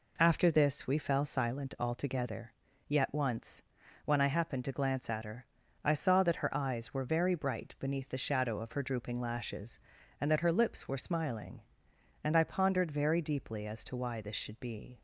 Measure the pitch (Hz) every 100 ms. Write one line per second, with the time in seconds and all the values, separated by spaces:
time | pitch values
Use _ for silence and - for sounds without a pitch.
0 | _ - 170 156 175 156 143 - - 151
1 | - 139 143 - 120 135 135 - 123 123
2 | 131 131 123 107 113 _ _ _ _ 147
3 | 135 151 139 113 - - _ _ - -
4 | - 143 139 160 165 127 131 131 135 131
5 | - 110 110 120 - _ _ _ - 156
6 | - 185 175 165 147 143 135 120 117 135
7 | 127 160 185 175 139 113 - - 139 139
8 | 131 131 - 135 123 101 113 143 131 127
9 | 123 120 120 117 - 98 113 - - -
10 | - _ 151 156 170 170 233 - - 135
11 | - 170 156 113 - - - _ _ _
12 | _ _ 151 160 160 - 190 185 175 147
13 | 147 170 156 143 - 107 104 110 - 123
14 | 123 117 104 - - 110 120 110 120 123